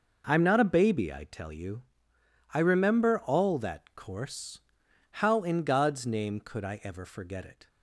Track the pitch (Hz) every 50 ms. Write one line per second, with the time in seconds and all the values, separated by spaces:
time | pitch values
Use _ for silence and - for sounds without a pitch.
0 | _ _ _ _ - 127 147 165 170 180 208 233 240 185 - 170 190 220 202 127
1 | 92 76 67 71 76 - - - 85 80 78 78 87 95 104 123 - _ _ _
2 | _ _ _ _ _ _ _ _ _ _ - 151 165 175 185 185 190 202 220 233
3 | 226 226 226 - - - 135 165 196 202 175 135 113 92 78 73 _ - _ -
4 | - - 92 98 131 - - - - - - - _ _ _ _ _ _ _ _
5 | _ _ - - 202 214 226 226 180 175 165 170 156 143 131 135 147 151 143 131
6 | 123 120 113 107 107 104 104 104 _ - - 113 95 95 104 101 - 101 85 90
7 | 90 - - - 92 87 95 92 90 - - _ - _ _ _